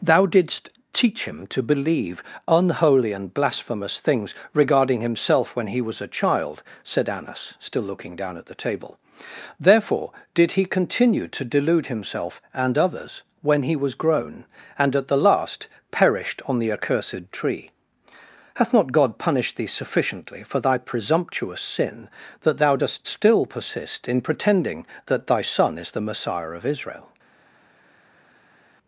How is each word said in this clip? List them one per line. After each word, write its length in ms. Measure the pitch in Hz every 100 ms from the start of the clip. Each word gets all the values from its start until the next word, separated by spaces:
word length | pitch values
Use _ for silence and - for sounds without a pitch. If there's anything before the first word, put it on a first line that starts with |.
"Thou 220 | 160 165
didst 460 | 196 190 156 - - _ _
teach 340 | - 233 -
him 200 | - 78 92
to 140 | -
believe 640 | 117 143 143 160 92 90 - - -
unholy 640 | 165 185 139 160 135 117
and 220 | 98 95
blasphemous 680 | 139 143 - - 107 101 -
things 340 | - 127 101 - -
regarding 480 | 151 143 139 131 120
himself 560 | 120 113 - 147 113 -
when 100 | 107
he 140 | 120
was 200 | 113 107
a 60 | 101
child," 560 | - 196 123 76 78 - -
said 240 | - - 110
Annas, 460 | 98 76 - - -
still 240 | - 135
looking 320 | 98 95 87
down 220 | 87 95 85
at 80 |
the 100 | -
table; 420 | 92 127 98 - - _ _ - - - -
"therefore 540 | 160 220 - 98 78 - _
did 200 | - 170
he 120 | -
continue 640 | 190 190 180 - 240 156 87
to 160 | -
delude 440 | 123 143 147 170 -
himself 540 | 113 98 113 87 - _
and 240 | 135 127 127
others 460 | 180 101 80 - _ _
when 220 | 143 147
he 120 | 131
was 180 | 156 139
grown, 520 | - 156 151 104 - - - - -
and 180 | 143
at 140 | 135 135
the 80 | 139
last 500 | 190 110 80 - - _ _
perished 500 | - 185 101 90 -
on 140 | - 123
the 120 | 113
accursed 640 | 104 - 120 - 98 90
tree. 380 | - 147 98 - _ _ _ _ - - - _
Hath 180 | - 233
not 200 | 240 139
God 260 | 143 131 -
punished 380 | 175 135 113 -
thee 100 | 107
sufficiently 800 | - 120 180 - 95 - -
for 160 | 104 135
thy 160 | 131 127
presumptuous 840 | - 120 104 160 175 - 101 90
sin 480 | - - 113 - - - - -
that 140 | 156 135
thou 200 | 147
dost 320 | 139 143 -
still 420 | - - 208 214 127
persist 640 | 120 - - 76 - -
in 120 | 123
pretending 640 | - 113 - 98 85 80 - -
that 220 | - 127 -
thy 140 | 117
son 380 | 101 - 143 80
is 120 | 87
the 140 | 113
Messiah 460 | 107 104 - 87 80
of 140 | 85
Israel?" 480 | 117 147 - - - _ _ _ _ _ _ _ _ _ _ _ _ _ _ _ _ _